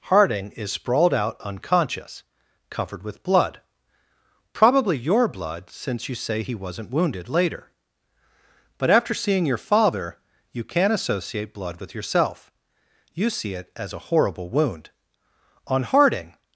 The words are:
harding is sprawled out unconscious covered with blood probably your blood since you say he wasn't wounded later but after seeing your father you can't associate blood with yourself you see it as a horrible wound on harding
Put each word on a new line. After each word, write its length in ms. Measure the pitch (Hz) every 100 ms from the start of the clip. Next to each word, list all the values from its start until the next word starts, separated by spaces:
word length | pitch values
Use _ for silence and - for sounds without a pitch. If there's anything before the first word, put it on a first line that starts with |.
harding 460 | - 196 190 104 98
is 180 | - 101
sprawled 420 | - - 131 175
out 260 | 127 107 -
unconscious 800 | 101 98 - 180 143 - - - _ _ _ _ _
covered 340 | - 95 95
with 200 | 104 -
blood 380 | - 185 95 - _ _ _ _ _ _ _ _ _
probably 440 | - 226 269 214 139
your 320 | 127 220 226
blood 400 | 101 80 85 87
since 400 | - - 120 -
you 60 |
say 280 | 120 - 110
he 100 | 110
wasn't 380 | 110 92 90 90
wounded 380 | 135 175 95 90
later 420 | 156 180 95 - _ _ _ _ _ _ _ _ _ _ _
but 120 | 135
after 240 | 214 -
seeing 320 | 240 - 190
your 120 | 160 117
father 600 | - 214 208 104 85 - _ _ _
you 140 | 120
can't 260 | 110 170 196
associate 600 | 220 - 101 - 107 107
blood 260 | 104 90 87
with 160 | 92
yourself 560 | 110 - 175 135 - _ _ _ _ _ _ _
you 160 | - 214
see 240 | - 104
it 180 | 92 90 -
as 160 | 98
a 160 | 87 -
horrible 400 | 165 110 90 90
wound 400 | 127 143 80 - _ _ _ _ _ _ _ -
on 160 | 131
harding 520 | 120 277 285 110 82 _ _